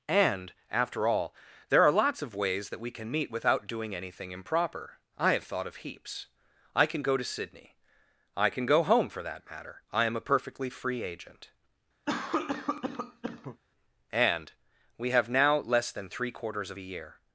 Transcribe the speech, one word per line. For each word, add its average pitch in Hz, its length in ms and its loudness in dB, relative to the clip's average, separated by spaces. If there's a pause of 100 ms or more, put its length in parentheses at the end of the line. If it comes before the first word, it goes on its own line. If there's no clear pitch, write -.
"And, 131 460 2 (160)
after 113 380 0
all, 98 280 0 (340)
there 151 140 8
are 156 80 8
lots 233 300 2
of 117 140 -6
ways 98 340 0
that 95 100 -6
we 120 120 -6
can 110 200 -8
meet 151 200 -2
without 117 360 0
doing 110 280 -4
anything 92 360 -8
improper. 95 680 -4 (200)
I 175 160 2
have 104 100 0
thought 92 240 -4
of 87 100 -10
heaps. - 500 -12 (480)
I 143 100 8
can 151 160 -2
go 135 160 4
to 127 60 0
Sydney - 520 -8 (600)
I 104 140 4
can 127 160 -2
go 147 160 6
home, 170 280 4
for 95 120 -8
that 80 300 -8
matter; 78 320 -14 (100)
I 113 120 4
am 113 100 -2
a 113 120 -4
perfectly 131 440 0
free 123 320 -4
agent. - 480 -10 (2500)
And 92 400 0 (440)
we 123 120 -2
have 120 180 4
now 143 300 4
less 120 340 0
than 98 160 -10
three 123 240 -4
quarters 104 380 -6
of 95 100 -8
a 95 80 -10
year. 82 340 -10 (160)